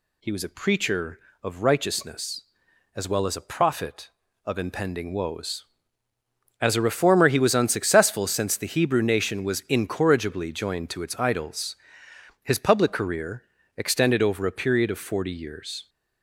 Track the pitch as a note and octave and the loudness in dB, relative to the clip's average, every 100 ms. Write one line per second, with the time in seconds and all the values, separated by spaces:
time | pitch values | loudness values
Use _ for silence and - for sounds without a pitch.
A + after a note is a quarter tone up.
0 | _ _ - G2+ E2+ - - G3+ - F#2+ | _ _ -6 -6 -6 -2 0 0 2 -2
1 | E2 E2+ _ _ G2 F2 A#2+ D3 - - | -2 -10 _ _ -10 0 2 2 0 -6
2 | E2 D#2+ - - _ _ _ _ _ - | -8 -10 -10 -10 _ _ _ _ _ -10
3 | F#2 G2+ F#2+ - - - E3+ - D#2 - | -2 0 0 -4 -10 2 2 2 -8 -10
4 | - _ _ _ - F#2 F2+ - F#2+ F2 | -20 _ _ _ -6 -4 -6 -6 -6 -6
5 | E2+ G2 F2 E2 - - _ _ _ _ | -6 -4 -4 -6 -10 -12 _ _ _ _
6 | _ _ _ _ _ _ A#2 A2+ A2+ - | _ _ _ _ _ _ 0 2 0 4
7 | F3 F#3 D#3+ C3+ C3 B2 A#2+ G#2 - G3+ | 4 6 6 6 4 4 2 0 4 6
8 | G#3 - G2 - G#2+ - G2+ D#3+ E3 B2+ | 6 0 -2 -2 -2 -2 -2 0 2 2
9 | A2+ A2 - G2+ G2 F#2+ - B2+ G#2+ - | 4 2 0 -4 -2 -4 0 0 0 0
10 | D#3+ C#3 A2 F2+ E2 D#2+ G2+ F2+ E2 F#2 | 4 4 2 -4 -6 -4 -4 -4 -6 -8
11 | E2 - B2 F#2 D2+ - - - - - | -8 -2 -2 -2 -4 -8 -10 -12 -20 -20
12 | - - - _ - C3+ - G#3+ E3+ - | -20 -20 -20 _ -2 0 4 4 4 0
13 | F#2+ E2 D#2+ A#2 _ _ _ - - - | -4 -4 -6 -10 _ _ _ -10 -4 2
14 | B2 A#2+ G#2 F#2+ F#2+ - C3 B2 A2+ F#2+ | 4 4 2 2 -4 -2 0 2 2 -2
15 | - G2+ F#2 F2 D2+ D2+ - - - _ | -4 -4 -4 -8 -10 -12 -12 -14 -16 _
16 | _ _ | _ _